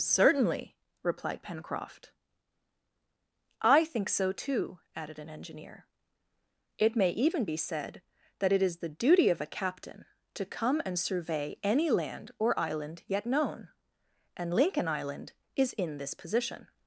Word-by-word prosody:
"Certainly," - - +4 0.3
replied - - -3
Pencroft. - - -8 1.5
"I 280 +8 +8
think 230 -11 -3
so 190 -1 +2
too," 200 -2 -3 0.2
added 155 -1 -8
an 150 +1 -11
engineer. 155 - -13 0.9
"It 220 +2 +4
may 190 -6 +4
even 280 - +1
be 155 -4 -4
said 155 -2 -4 0.4
that 195 -1 +2
it 195 0 +4
is 180 -3 +1
the 170 - -5
duty 275 - +5
of 175 - +1
a - - -4
captain 185 +2 -6 0.3
to - - -5
come 255 +7 0
and 180 -1 -2
survey 170 -4 -2
any 260 +11 +2
land - - -1
or 225 +2 +2
island 155 +2 -3
yet 200 +3 -1
known, 285 +5 -1 0.7
and 175 -1 -3
Lincoln 290 - +3
Island - - -4 0.2
is 265 -2 +2
in 165 -8 -3
this 140 0 -5
position." 235 +2 -3
190 Hz, 140 wpm, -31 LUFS, 165-240 Hz, 1.5 s, I